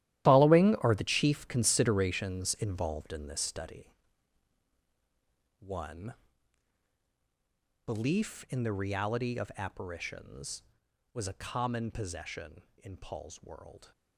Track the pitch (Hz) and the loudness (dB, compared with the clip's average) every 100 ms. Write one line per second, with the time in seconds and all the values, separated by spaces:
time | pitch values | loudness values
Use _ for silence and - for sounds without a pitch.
0 | _ _ - 135 151 165 202 - 120 104 | _ _ 8 10 10 8 8 4 2 2
1 | - - 147 147 - 120 107 - 117 101 | 0 2 2 0 -2 0 2 4 4 4
2 | 95 - 98 92 95 - 107 90 85 78 | 2 0 -4 -4 -4 -2 -4 -2 -4 -4
3 | - 80 73 71 - - 82 - - _ | -8 -10 -8 -6 -6 -6 -12 -14 -20 _
4 | _ _ _ _ _ _ _ _ _ _ | _ _ _ _ _ _ _ _ _ _
5 | _ _ _ _ _ _ 95 92 76 78 | _ _ _ _ _ _ -8 -8 -8 -10
6 | 107 - _ _ _ _ _ _ _ _ | -12 -14 _ _ _ _ _ _ _ _
7 | _ _ _ _ _ _ _ _ - 110 | _ _ _ _ _ _ _ _ -6 -2
8 | 117 190 214 - - 131 113 98 98 98 | 0 0 -2 -8 -6 -4 -2 -2 -2 -2
9 | 104 117 123 120 104 - 95 - 92 85 | -2 -2 -2 -4 -8 -6 -8 -8 -12 -10
10 | - - 92 58 - - _ _ _ _ | -10 -12 -16 -14 -12 -12 _ _ _ _
11 | _ 123 98 - - 123 120 117 113 - | _ -8 -8 -8 -6 -2 0 -2 -4 -4
12 | 95 80 - - 78 80 _ _ 98 90 | -6 -8 -10 -12 -12 -18 _ _ -16 -14
13 | - 78 82 - - 82 - - - _ | -12 -12 -12 -16 -16 -16 -16 -20 -20 _
14 | _ | _